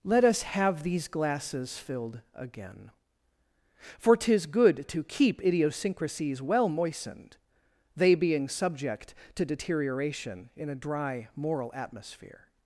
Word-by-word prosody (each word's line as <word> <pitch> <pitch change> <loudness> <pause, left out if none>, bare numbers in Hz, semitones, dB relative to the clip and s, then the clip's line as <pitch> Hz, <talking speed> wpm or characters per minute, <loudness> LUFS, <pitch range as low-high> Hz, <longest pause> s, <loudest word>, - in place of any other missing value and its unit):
Let 235 +5 +4
us 235 -3 +6
have 195 -5 0
these 175 -1 -3
glasses 145 -3 -4
filled 120 -4 -8
again, 110 -7 -14 1.1
for 230 0 +7
'tis 220 -6 +2
good 160 - +4
to 160 -2 -4
keep 255 - +2
idiosyncrasies 155 -4 -1
well 220 - +2
moistened, 165 0 -5 0.6
they 180 +2 +7
being 155 -5 0
subject 145 - -4 0.2
to 180 - -1
deterioration 140 - -4
in 155 -2 -8
a 140 - -6
dry 135 -4 -5
moral 145 -5 -4
atmosphere." - - -13
150 Hz, 120 wpm, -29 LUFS, 135-180 Hz, 1.1 s, for